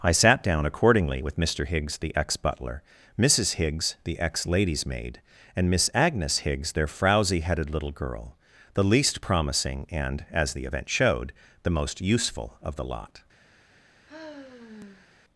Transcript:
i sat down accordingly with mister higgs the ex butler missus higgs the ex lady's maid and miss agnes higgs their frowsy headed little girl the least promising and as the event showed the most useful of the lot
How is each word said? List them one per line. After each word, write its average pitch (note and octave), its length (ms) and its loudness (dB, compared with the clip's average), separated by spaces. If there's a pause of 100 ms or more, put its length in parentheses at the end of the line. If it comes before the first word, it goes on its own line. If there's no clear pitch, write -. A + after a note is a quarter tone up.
i F2 80 4
sat A2+ 300 6
down D#2 240 2
accordingly D#2 560 4
with D2+ 180 -4
mister D#2+ 280 0
higgs D2+ 340 -2
the D#2+ 160 -6
ex - 220 -2
butler B1+ 480 -6 (320)
missus A#2 380 2
higgs D#2+ 500 -2
the - 160 -6
ex - 260 -4
lady's F2 400 0
maid A#1+ 340 -8 (360)
and F2+ 120 2
miss F2+ 240 2
agnes B2 460 2
higgs C#2+ 320 -4
their D#2 160 0
frowsy F#2+ 540 2
headed D#2+ 300 -2
little D2 200 -4
girl A#1+ 460 -8 (380)
the G2 100 2
least A#2+ 360 4
promising C#2 680 -2
and C#2+ 400 -4
as D#2 240 -2
the C2 120 -6
event C2 220 -6
showed C2 460 0 (300)
the F2 80 0
most D2 280 -2
useful F#2 600 -2
of - 140 -8
the B1 100 -8
lot A#1 380 -10 (2250)